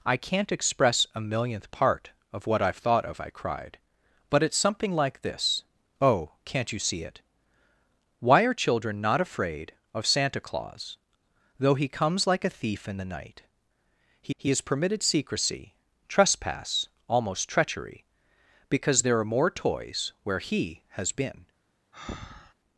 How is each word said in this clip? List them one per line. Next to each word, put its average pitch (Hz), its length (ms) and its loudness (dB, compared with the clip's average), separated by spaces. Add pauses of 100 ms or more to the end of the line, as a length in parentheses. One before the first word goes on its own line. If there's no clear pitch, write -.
"'I 123 120 2
can't 196 340 -2
express - 600 4
a 110 80 -6
millionth 110 500 -4
part - 400 2 (220)
of - 140 -8
what 107 140 2
I've 92 180 2
thought 117 260 2
of,' 82 160 -8
I 76 80 -8
cried, - 480 -8 (520)
'but 147 140 4
it's 156 140 -2
something 202 360 0
like 143 280 -2
this... - 420 -2 (380)
oh, 110 300 4 (120)
can't - 300 -4
you 104 60 -6
see 87 240 -4
it? - 180 -14 (960)
Why 131 220 6
are 247 140 2
children 113 440 -2
not 110 220 2
afraid 85 520 -6 (200)
of - 140 -4
Santa 139 320 0
Claus, - 580 -10 (600)
though 139 160 4
he 139 120 0
comes 165 380 0
like 185 180 0
a 190 60 0
thief - 380 -4
in 98 100 -6
the 95 80 -6
night? - 380 -12 (760)
He - 160 -6
he 135 160 -2
is 135 120 2
permitted 180 420 -2
secrecy, - 720 -2 (340)
trespass, - 800 2 (220)
almost 113 400 0
treachery, - 560 -2 (640)
because 135 320 2
there 120 180 4
are 107 60 0
more 127 260 0
toys - 600 -4 (100)
where 95 160 0
he 143 520 -4
has 95 200 -4
been. - 340 -6 (1300)